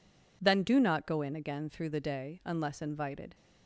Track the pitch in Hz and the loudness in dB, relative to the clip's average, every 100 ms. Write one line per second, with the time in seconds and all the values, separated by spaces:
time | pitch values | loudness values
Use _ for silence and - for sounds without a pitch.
0 | _ _ _ _ 190 196 180 269 226 156 | _ _ _ _ 4 4 4 4 6 2
1 | - 156 143 156 147 143 156 - 160 151 | 0 -2 -2 -4 -4 -4 -6 -6 -4 -2
2 | 147 139 131 170 - 165 151 143 151 151 | -2 -4 -8 -10 -4 -2 -2 -4 -6 -4
3 | 143 139 - - _ _ | -6 -6 -14 -18 _ _